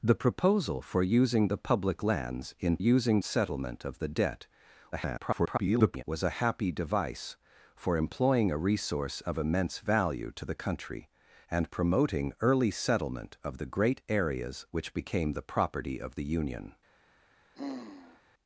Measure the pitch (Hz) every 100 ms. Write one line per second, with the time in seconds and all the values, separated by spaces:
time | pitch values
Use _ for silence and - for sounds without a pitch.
0 | 113 110 127 - 185 208 117 67 - 92
1 | 92 120 127 117 104 101 - 117 95 85
2 | 104 90 62 64 69 - 87 85 104 123
3 | 117 107 - 123 92 71 64 60 69 69
4 | 76 78 87 57 - _ - - - 82
5 | 76 60 - - 82 - - 120 107 67
6 | 67 80 90 - 120 - 95 78 78 101
7 | 73 - - - _ - - _ 95 85
8 | 78 - 131 127 101 76 92 104 - 76
9 | 69 - - 82 76 90 87 - - 107
10 | 90 65 57 - - - - 87 - 57
11 | - _ _ - _ 85 82 - 87 98
12 | 147 78 69 - 117 131 117 - - 110
13 | 71 62 53 - 73 65 71 98 110 131
14 | - 107 82 65 62 67 - 82 - 87
15 | 73 92 78 69 - - 90 71 69 62
16 | 64 - 73 82 73 58 50 - _ _
17 | _ _ _ _ _ - 139 131 113 95
18 | - - _ _